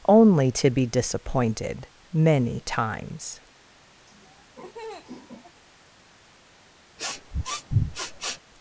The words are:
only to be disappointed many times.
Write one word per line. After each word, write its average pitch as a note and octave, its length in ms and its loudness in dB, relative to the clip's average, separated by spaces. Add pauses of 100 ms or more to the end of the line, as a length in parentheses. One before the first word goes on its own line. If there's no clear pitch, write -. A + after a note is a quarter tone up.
only G3 440 8
to C3+ 200 2
be B2+ 160 2
disappointed - 1000 -4 (260)
many C#3+ 520 2
times. - 760 -8 (4000)